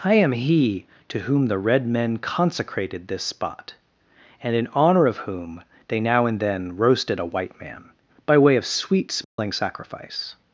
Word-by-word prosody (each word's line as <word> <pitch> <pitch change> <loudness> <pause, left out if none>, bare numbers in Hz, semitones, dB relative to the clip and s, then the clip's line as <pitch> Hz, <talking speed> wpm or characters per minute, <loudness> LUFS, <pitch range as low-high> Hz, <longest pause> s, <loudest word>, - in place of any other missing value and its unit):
I 200 +3 +4
am 200 -10 +5
he 125 - +1 0.2
to - - -4
whom 135 +1 +1
the 100 -4 -1
red 120 +6 +2
men 115 -1 -1
consecrated 95 - -3
this 95 - -5
spot, - - -7 0.7
and 120 -1 -2
in 115 +1 0
honor 165 +4 +5
of 110 -3 -2
whom 85 -3 -10 0.3
they 115 - -1
now 120 +2 +3
and 110 -3 -1
then 95 -4 -3
roasted 120 +6 +2
a - - -3
white 85 - -6
man, - - -15 0.3
by 150 -1 +6
way 140 -1 +7
of 120 - 0
sweet 190 -1 0
smelling 105 -3 -5
sacrifice. - - -6
115 Hz, 170 wpm, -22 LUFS, 100-140 Hz, 0.7 s, way